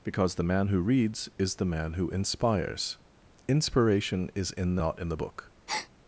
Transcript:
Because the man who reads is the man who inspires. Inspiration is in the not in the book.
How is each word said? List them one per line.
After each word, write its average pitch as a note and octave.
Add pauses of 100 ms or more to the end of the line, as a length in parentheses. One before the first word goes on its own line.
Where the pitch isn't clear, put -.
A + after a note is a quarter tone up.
Because F#2
the -
man F#2
who G2
reads A2
is F#2+
the G2+
man D#2+
who F2
inspires. - (500)
Inspiration A2
is F#2+
in F2+
the F#2
not E2
in F2
the D#2+
book. - (560)